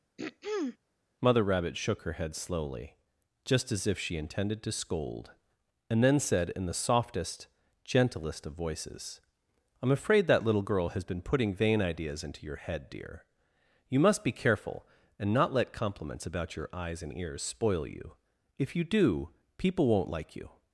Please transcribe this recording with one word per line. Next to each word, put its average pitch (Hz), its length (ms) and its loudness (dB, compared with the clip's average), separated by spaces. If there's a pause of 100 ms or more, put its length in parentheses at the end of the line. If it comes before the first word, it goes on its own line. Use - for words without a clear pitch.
(1200)
Mother 117 220 6
rabbit 90 320 0
shook - 280 -4
her 80 100 -4
head 80 220 -6
slowly 71 600 -6 (500)
just 127 260 2
as 101 160 -2
if 92 100 2
she - 180 -6
intended 101 460 -4
to 110 100 -6
scold, 58 600 -6 (580)
and 113 140 4
then 139 160 6
said 87 320 2
in 92 160 -4
the 85 60 -4
softest, - 760 -2 (360)
gentlest 90 640 0
of 76 80 -8
voices: - 680 -8 (600)
"I'm 123 100 2
afraid 202 360 4
that 113 180 6
little 107 160 4
girl 95 280 0
has 95 140 -4
been 90 180 -6
putting 113 320 0
vain 107 280 2
ideas 78 420 -4
into 73 220 -12
your 71 120 -8
head, 76 320 -8
dear. 50 360 -14 (640)
You 131 100 2
must 175 240 6
be 123 80 2
careful, - 540 0 (320)
and 101 160 0
not 147 180 4
let 123 220 0
compliments 80 520 -6
about 85 300 -6
your 78 160 -8
eyes 85 320 -8
and - 140 -10
ears 78 240 -6
spoil 92 440 0
you. 50 300 -12 (420)
If 143 200 -2
you 170 80 0
do 117 460 2 (260)
people 180 300 2
won't 101 200 4
like 80 300 -8
you." - 140 -12 (220)